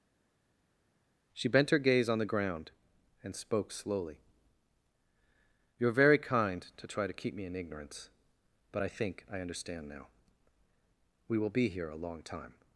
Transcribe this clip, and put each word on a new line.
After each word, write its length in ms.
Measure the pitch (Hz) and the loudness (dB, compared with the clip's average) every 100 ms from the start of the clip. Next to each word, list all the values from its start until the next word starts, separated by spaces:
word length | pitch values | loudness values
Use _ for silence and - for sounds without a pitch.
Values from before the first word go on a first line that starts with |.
| _ _ _ _ _ _ _ _ _ _ _ _ _ | _ _ _ _ _ _ _ _ _ _ _ _ _
She 160 | - 123 | -6 4
bent 220 | 135 143 | 4 6
her 80 | 156 | 4
gaze 300 | 131 127 120 | 6 4 4
on 100 | 110 | 0
the 60 | |
ground, 460 | 107 107 98 82 80 _ _ _ _ _ | 2 0 0 -4 -8 _ _ _ _ _
and 120 | 104 - | -12 -12
spoke 360 | - 110 92 | -2 -2 -2
slowly. 500 | - 101 101 82 73 _ _ _ _ _ _ _ _ _ _ _ _ _ _ _ _ | -8 -4 -4 -4 -12 _ _ _ _ _ _ _ _ _ _ _ _ _ _ _ _
"You're 240 | 120 113 | 2 6
very 160 | 143 147 | 8 8
kind 460 | - 123 101 90 - - | 4 2 2 -2 -10 -16
to 120 | - | -8
try 180 | - 98 | -4 -4
to 160 | - | -4
keep 120 | 120 101 | -6 -6
me 100 | 92 | -8
in 100 | 90 | -6
ignorance, 540 | 82 76 76 - - _ _ _ _ _ _ | -8 -10 -12 -14 -18 _ _ _ _ _ _
but 120 | - | -2
I 80 | 98 | -2
think 360 | - 104 - - | -2 -4 -4 -10
I 120 | 95 | -8
understand 480 | 90 85 - 85 73 | -6 -8 -8 -8 -10
now. 200 | 71 65 _ _ _ _ _ _ _ _ _ _ _ - | -14 -18 _ _ _ _ _ _ _ _ _ _ _ -2
We 100 | 113 | 0
will 120 | 107 | 2
be 180 | 117 117 | 2 0
here 200 | 90 80 | 0 -6
a 140 | 78 | -6
long 200 | 85 82 | -8 -8
time." 320 | - 82 67 - _ | -10 -10 -12 -18 _